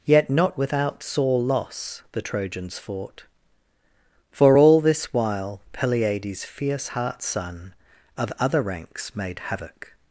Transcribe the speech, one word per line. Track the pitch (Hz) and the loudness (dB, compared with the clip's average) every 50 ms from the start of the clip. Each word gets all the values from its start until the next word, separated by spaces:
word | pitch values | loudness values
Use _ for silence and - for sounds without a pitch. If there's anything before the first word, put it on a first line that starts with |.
| _ | _
Yet | - 147 151 147 - | 6 6 6 6 4
not | 135 151 180 180 - | 0 2 2 0 0
without | - 135 131 147 139 143 143 - - | -4 -2 -2 0 -2 -2 -2 -4 -8
sore | - - - 156 135 131 131 123 | -14 -6 -2 0 2 2 2 2
loss | 120 127 135 120 95 - - - - - - - - - | 2 2 0 0 -2 -4 -12 -14 -12 -12 -14 -16 -20 -8
the | - 110 | -8 -8
Trojans | 101 - - 104 98 92 - 92 90 90 - - | -6 -4 -4 -4 -4 -4 -6 -8 -10 -10 -12 -12
fought; | - - 98 95 98 - _ - - _ _ _ _ _ _ _ _ _ _ _ _ _ _ _ _ _ _ _ _ _ | -10 -10 -8 -8 -8 -10 _ -20 -20 _ _ _ _ _ _ _ _ _ _ _ _ _ _ _ _ _ _ _ _ _
For | _ - 143 135 135 | _ 6 6 8 8
all | 139 147 156 160 160 | 10 10 8 8 8
this | 151 156 156 - - - | 4 2 0 0 -4 -4
while | - 123 113 107 104 98 95 98 101 98 _ - | -2 0 0 0 -2 -2 -4 -6 -8 -10 _ -18
Peleides' | - - - 123 123 117 113 104 104 101 101 101 95 - - | -6 -4 -2 0 0 2 2 0 0 -2 -4 -8 -8 -8 -12
fierce | - - - 143 139 139 135 - - | -16 -10 -6 -4 -4 -4 -4 -8 -8
heart | - 123 120 127 - - | -6 -4 -4 -4 -6 -8
son | - - - 101 90 90 90 85 87 92 - _ _ _ _ _ _ _ _ | -10 -6 -6 -6 -6 -6 -10 -12 -14 -16 -18 _ _ _ _ _ _ _ _
Of | - 120 107 - - | -6 -6 -6 -2 -2
other | 123 135 156 151 | -2 0 0 0
ranks | 117 98 92 85 85 _ _ - - - _ | 0 -2 -6 -8 -10 _ _ -14 -14 -10 _
made | 104 95 92 90 - | -6 -6 -6 -8 -8
havoc. | - - 113 - 82 - _ _ - - - _ _ _ | -6 -8 -6 -8 -8 -14 _ _ -20 -20 -20 _ _ _